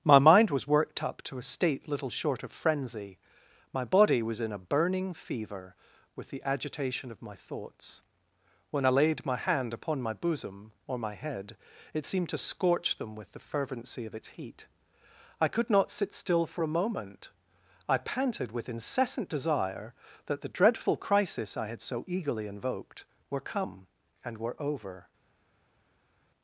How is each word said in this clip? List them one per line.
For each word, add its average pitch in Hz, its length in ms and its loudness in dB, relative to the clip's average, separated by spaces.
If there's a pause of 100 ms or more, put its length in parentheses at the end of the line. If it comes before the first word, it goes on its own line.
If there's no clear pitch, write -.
My 143 140 10
mind 175 320 8
was 143 180 -2
worked 147 360 0
up 135 200 -6
to - 140 -8
a 120 60 -6
state - 440 -2
little 139 220 -4
short 135 320 -2
of 131 100 -10
frenzy. 117 680 -2 (520)
My 127 140 -2
body 160 380 6
was 110 180 -2
in 110 100 0
a 104 60 -4
burning 180 560 0
fever 104 640 -8 (400)
with 117 140 -10
the 135 140 -8
agitation 135 680 -4
of 104 100 -12
my 104 140 -10
thoughts. - 680 -12 (720)
When 139 120 0
I 131 60 6
laid 139 380 4
my 131 80 0
hand 123 400 -2
upon 143 260 -2
my 113 120 -2
bosom 110 580 -6 (160)
or 131 100 -4
my 110 160 -4
head, 104 420 -8 (380)
it 151 140 -4
seemed 185 240 -2
to 147 80 -4
scorch - 580 0
them 107 220 -8
with 107 160 -14
the 117 80 -14
fervency 131 640 -6
of 107 100 -10
its - 140 -10
heat. - 380 -14 (760)
I 151 80 4
could 226 200 0
not 196 220 4
sit - 220 -4
still 170 320 2
for - 180 -4
a 156 140 0
moment. 160 560 -4 (580)
I 135 80 4
panted 214 560 -2
with 117 160 -4
incessant 202 640 -2
desire 120 640 -2 (320)
that 143 160 -4
the 143 60 -6
dreadful 196 480 4
crisis - 600 0
I 110 120 -4
had 117 120 -8
so - 260 -6
eagerly 143 400 -2
invoked, 101 600 -6 (240)
were 139 100 -4
come, 95 460 -6 (360)
and 113 140 -8
were 113 240 -6
over. 110 460 -6 (1400)